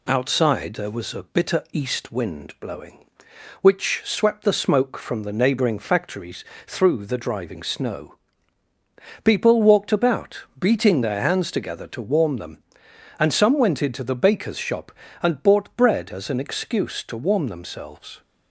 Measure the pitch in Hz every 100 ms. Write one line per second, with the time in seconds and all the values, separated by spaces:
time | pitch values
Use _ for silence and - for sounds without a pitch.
0 | - 131 127 - 160 110 85 110 104 113
1 | 107 110 - 170 175 165 - 156 131 -
2 | - 117 113 76 71 - - 76 82 -
3 | _ _ - - - - 190 190 - -
4 | - - 214 - - - - 139 135 -
5 | - 117 104 107 127 131 123 104 - 175
6 | - 104 87 - - - - - 190 123
7 | 104 123 - 104 85 82 - - 127 78
8 | 76 _ _ _ _ _ _ _ _ _
9 | - - - 208 233 233 214 208 208 208
10 | 247 151 73 - - - 190 226 208 156
11 | 117 101 127 190 170 131 92 85 87 -
12 | 107 151 160 123 78 78 _ _ - -
13 | - - 156 - 214 294 226 143 143 120
14 | 123 127 196 220 107 95 - 92 - -
15 | - - 175 151 202 202 196 - 240 110
16 | 85 95 - 123 147 - - 220 170 -
17 | - 117 151 208 135 87 87 - 76 76
18 | - - _ _ _